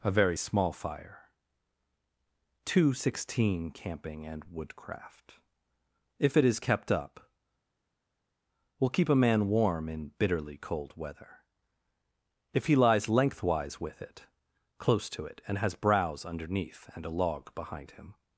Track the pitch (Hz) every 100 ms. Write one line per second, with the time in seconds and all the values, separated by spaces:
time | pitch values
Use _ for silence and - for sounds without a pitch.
0 | 107 98 95 85 - 104 90 - 82 76
1 | 82 - _ _ _ _ _ _ _ _
2 | _ _ _ _ _ _ - 190 151 127
3 | - - - - 107 90 82 - 92 80
4 | 78 78 78 78 78 85 78 - - -
5 | - _ _ _ _ _ _ _ _ _
6 | _ _ 143 160 127 110 - 107 - 90
7 | 71 - _ _ _ _ _ _ _ _
8 | _ _ _ _ _ _ _ _ 127 -
9 | 156 135 120 110 101 110 107 82 80 80
10 | 73 _ 104 85 73 73 - 80 71 -
11 | 76 - - - _ _ _ _ _ _
12 | _ _ _ _ _ 123 - 139 120 110
13 | 104 113 135 - 90 80 71 - 80 -
14 | - - - _ _ _ _ _ - 107
15 | - - 78 - - 101 107 - 104 101
16 | 85 73 87 85 82 95 80 - - -
17 | 82 82 90 73 - - 80 78 67 -
18 | 87 - _